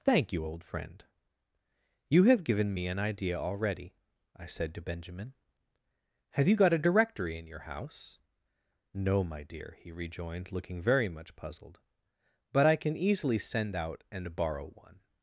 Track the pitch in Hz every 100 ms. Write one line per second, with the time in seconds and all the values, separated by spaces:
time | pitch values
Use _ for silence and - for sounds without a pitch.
0 | - 226 113 85 78 85 - 82 82 90
1 | - _ _ _ _ _ _ _ _ _
2 | _ 160 202 247 147 104 104 95 90 92
3 | 107 104 92 87 80 101 107 90 87 _
4 | _ _ _ - 87 - 82 82 85 85
5 | 85 90 117 - _ _ _ _ _ _
6 | _ _ _ - 139 208 185 160 175 196
7 | 220 - 87 82 82 80 - 71 143 -
8 | - - _ _ _ _ _ _ _ 98
9 | 95 98 87 76 73 80 78 - 87 82
10 | 85 85 85 85 92 92 - 90 87 135
11 | 104 80 80 - 78 80 78 87 _ _
12 | _ _ _ _ _ 135 151 160 151 151
13 | 190 202 139 113 - 117 107 92 82 -
14 | _ 98 87 82 80 73 73 - - 90
15 | _ _